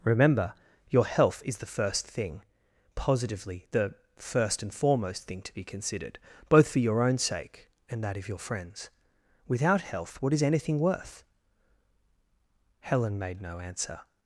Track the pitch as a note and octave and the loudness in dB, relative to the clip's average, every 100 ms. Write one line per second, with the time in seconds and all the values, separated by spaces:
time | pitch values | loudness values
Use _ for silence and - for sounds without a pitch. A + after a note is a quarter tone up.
0 | A2+ A#2 D3 B2 F2+ - _ _ _ B2+ | 2 6 6 4 -2 -8 _ _ _ 2
1 | A2 - B2+ - - A#2+ - - G2+ - | 4 4 2 2 -8 -8 -8 -4 -2 -2
2 | - - F#2+ F2 - _ _ _ _ - | -6 -6 -6 -8 -18 _ _ _ _ -4
3 | - C3 A#2 G2+ G2+ F2+ _ A#2 G2+ - | 0 0 0 -6 -8 -12 _ 0 0 -4
4 | _ _ - B2+ G#2+ - G#2 - C#3+ C3 | _ _ -4 -2 0 -2 -6 0 2 2
5 | F#2+ G2 - F#2 - - F#2 G2 - G2+ | 0 -8 -10 -12 -10 -12 -10 -8 -8 -6
6 | D#2 - - - - D#3 D3+ C3+ A2+ A2 | -8 -14 -20 -20 6 8 8 2 2 4
7 | B2 B2+ - F2+ C#2+ - - _ _ A2+ | 2 2 -2 -4 -10 -18 -20 _ _ -6
8 | G#2+ G2 F#2+ F#2 - G#2+ F2 - - _ | -6 -6 -8 -10 -8 -8 -8 -16 -18 _
9 | _ _ _ _ - A#2+ D#3+ G3 - F2+ | _ _ _ _ -4 0 2 2 0 -8
10 | E2+ - C3+ D3 D3 D#3 - D3+ E3+ F#3 | -8 -4 0 2 4 2 0 0 0 0
11 | - - _ _ _ _ _ _ _ _ | -8 -20 _ _ _ _ _ _ _ _
12 | _ _ _ _ _ _ _ _ - C3+ | _ _ _ _ _ _ _ _ -2 0
13 | A2 G2+ F#2 F2+ F2+ E2+ F2+ F2+ - D#2+ | 0 -2 -6 -8 -10 -10 -10 -8 -10 -10
14 | - _ | -18 _